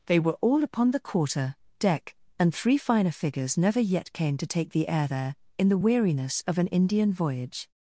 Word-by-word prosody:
They 175 -1 +5
were 160 0 0
all 280 +7 +3
upon 245 -4 +2
the 280 - -1
quarter, 140 - -2 0.2
deck; 180 -9 -1 0.2
and 170 -3 +3
three 255 +5 +3
finer 225 -10 +2
figures 135 -3 -3
never 205 +8 +3
yet 190 -7 -1
came 155 -4 -1
to 160 - -6
take 165 +1 -3
the 160 -2 0
air 155 -3 0
there, 135 0 -4 0.2
in 195 +1 +3
the 200 -1 +3
weariness 180 - +1
of 180 0 -1
an 175 - +2
Indian 200 +3 +2
voyage. 135 -9 -5
175 Hz, 200 wpm, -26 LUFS, 150-210 Hz, 0.2 s, They